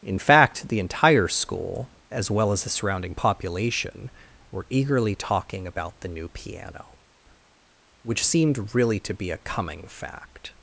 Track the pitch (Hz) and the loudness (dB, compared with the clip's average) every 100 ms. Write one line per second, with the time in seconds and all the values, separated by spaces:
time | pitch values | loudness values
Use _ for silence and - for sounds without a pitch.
0 | - 92 - 151 135 - - 110 90 - | -4 -2 6 8 8 2 -4 -2 -2 4
1 | 156 139 87 - - 90 90 90 131 - | 6 6 4 -2 -4 -6 -6 -6 -8 -14
2 | _ 123 104 104 107 98 - - 101 95 | _ -6 0 2 2 2 -2 -4 -2 -2
3 | 90 85 113 98 92 87 117 - - - | -6 0 0 0 -4 -2 -2 -2 -6 -10
4 | - - - - - 95 - 131 135 135 | -16 -16 -20 -20 -12 -10 -2 0 2 2
5 | 110 98 - 98 - 98 90 87 85 - | 2 -2 -2 -2 -2 -10 -8 -8 -8 -10
6 | 90 82 82 - - 92 - - - - | -10 -8 -10 -12 -14 -14 -14 -16 -20 -20
7 | _ _ _ _ _ _ _ _ _ _ | _ _ _ _ _ _ _ _ _ _
8 | 113 113 - 170 156 131 101 127 117 104 | -4 -2 2 4 4 2 0 2 2 2
9 | - 104 92 78 - - 85 82 - - | -2 -6 -4 -6 -6 -4 -4 -8 -14 -14
10 | - - - - - - | -12 -12 -18 -18 -20 -18